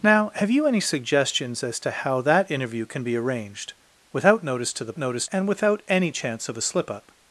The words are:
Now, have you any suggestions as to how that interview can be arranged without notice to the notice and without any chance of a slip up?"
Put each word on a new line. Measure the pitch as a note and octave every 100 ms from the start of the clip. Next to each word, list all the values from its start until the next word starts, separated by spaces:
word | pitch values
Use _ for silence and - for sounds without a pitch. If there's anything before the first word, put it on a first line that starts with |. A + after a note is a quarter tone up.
Now, | G#3 G#3+ G#3+
have | - G3+
you | C4
any | D4+ A3+
suggestions | - D3 A#2+ C#3+ C3 - B2+ A#2+
as | A#2+ -
to | -
how | - C#3 C3
that | C3 E3+ F#3+
interview | C#3 B2+ A#2 A2+
can | C#3+
be | B2
arranged | A#2 B2 B2 G#2 G2 - - _ _ _
without | C3+ F3+ A3
notice | D#3 B2+ A#2+
to | -
the | A2+ D#3
notice | C3 B2 -
and | F#3+ G3
without | G3 G#3+ G#3 -
any | F#3 F3
chance | - B2+ A2+ -
of | A#2
a |
slip | - F#3 D3
up?" | G#2 _ _ _